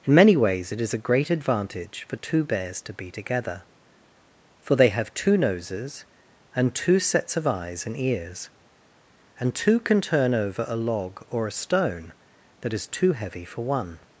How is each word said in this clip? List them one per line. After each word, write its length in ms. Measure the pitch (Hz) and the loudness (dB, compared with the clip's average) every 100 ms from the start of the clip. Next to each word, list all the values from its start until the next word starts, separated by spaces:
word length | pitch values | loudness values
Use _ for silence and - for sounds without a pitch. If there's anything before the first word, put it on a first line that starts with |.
In 120 | - | 8
many 200 | 151 214 | 8 10
ways 360 | 170 107 92 90 | 8 4 2 -4
it 100 | 110 | -4
is 120 | 113 | -2
a 40 | 113 | -4
great 320 | 110 127 147 | 2 2 2
advantage 760 | 170 139 113 101 92 87 - - | -2 0 0 -2 -8 -10 -12 -10
for 80 | |
two 280 | 120 - 160 | -10 -2 -2
bears 380 | 147 104 92 92 | 0 -2 -4 -10
to 100 | - | -12
be 180 | 98 92 | -12 -12
together, 540 | 110 - 123 110 90 - _ _ _ _ _ _ _ _ _ | -12 -4 -4 -2 -10 -14 _ _ _ _ _ _ _ _ _
for 160 | - | -2
they 140 | 131 123 | 2 2
have 240 | 104 110 | 0 -6
two 240 | - - 202 | -2 2 2
noses 680 | 127 90 90 95 135 - - _ _ _ _ | 2 -2 -6 -10 -10 -14 -20 _ _ _ _
and 180 | - 127 | 0 0
two 260 | - - 185 | 0 2 2
sets 380 | - 170 - 170 | 2 -2 -2 -2
of 100 | 151 | -2
eyes 380 | 98 85 87 | -2 -4 -8
and 100 | - | -8
ears, 540 | 131 131 107 85 92 - _ _ _ _ _ _ _ _ - | -4 -2 -2 -4 -14 -16 _ _ _ _ _ _ _ _ -4
and 160 | 127 | -2
two 240 | - - 233 | 2 2 2
can 220 | - 214 | 4 2
turn 320 | - 151 127 | 2 2 2
over 320 | 120 101 92 113 | 2 0 -2 -4
a 80 | |
log 480 | 117 113 110 92 101 - | -2 -2 -2 -4 -10 -8
or 180 | 117 110 | -4 -4
a 40 | |
stone 640 | - - 185 151 85 82 - _ _ _ _ | -6 -2 0 0 -4 -12 -20 _ _ _ _
that 120 | 120 | -6
is 140 | 107 - | -4 -6
too 260 | - 185 | 0 0
heavy 320 | 131 98 90 | 0 -6 -10
for 180 | 87 - | -12 -8
one. 360 | 120 139 92 80 - _ | -2 -2 -4 -12 -20 _